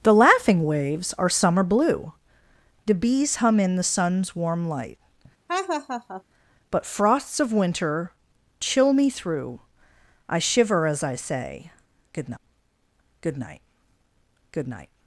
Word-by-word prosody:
The 220 Hz, -2 st, +7 dB
laughing 225 Hz, -, +7 dB
waves 150 Hz, +3 st, -2 dB
are 180 Hz, -1 st, +2 dB
summer 180 Hz, +1 st, +3 dB
blue, 220 Hz, -, 0 dB, 0.7 s
The 215 Hz, -, +3 dB
bees 265 Hz, -, +1 dB
hum 225 Hz, -3 st, +3 dB
in 185 Hz, -2 st, +1 dB
the 180 Hz, -, -1 dB
sun's 185 Hz, 0 st, 0 dB
warm 170 Hz, 0 st, -3 dB
light; 150 Hz, -4 st, -8 dB, 1.7 s
But -, -, -2 dB
frosts 235 Hz, +9 st, +1 dB
of 280 Hz, -6 st, 0 dB
winter 175 Hz, -4 st, -1 dB, 0.5 s
chill 270 Hz, 0 st, +3 dB
me 275 Hz, 0 st, +4 dB
through, 160 Hz, -, -7 dB, 0.7 s
I 170 Hz, -, 0 dB
shiver 200 Hz, -1 st, +2 dB
as 150 Hz, -1 st, -2 dB
I 135 Hz, -5 st, -4 dB
say 120 Hz, -, -8 dB, 0.4 s
Good -, -, -9 dB
night. -, -, -12 dB, 0.8 s
Good -, -, -5 dB
night -, -, -12 dB, 0.9 s
Good -, -, -6 dB
night. -, -, -13 dB
185 Hz, 125 wpm, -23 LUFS, 165-230 Hz, 1.7 s, The